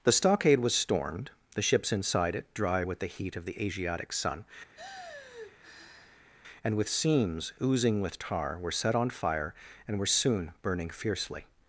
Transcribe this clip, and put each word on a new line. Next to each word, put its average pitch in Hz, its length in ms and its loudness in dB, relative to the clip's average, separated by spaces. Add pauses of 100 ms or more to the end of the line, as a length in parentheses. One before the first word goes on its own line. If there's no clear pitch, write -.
The 123 80 6
stockade 185 480 6
was 120 140 2
stormed; 85 560 -2 (240)
the 110 80 -2
ships - 300 2
inside 92 440 0
it, - 180 -8
dry 92 300 0
with 90 180 -4
the 98 80 -2
heat 92 280 -8
of 87 100 -10
the - 160 -8
Asiatic 90 520 -4
sun, 80 320 -4 (2250)
and 110 120 0
with 107 140 0
seams 107 720 2
oozing 120 400 4
with 90 160 -4
tar, 80 420 -4
were 85 120 -4
set 113 220 0
on 120 160 2
fire 80 440 -2 (340)
and 104 100 -2
were 98 80 0
soon 95 460 2 (100)
burning 90 280 -2
fiercely. - 560 -6 (220)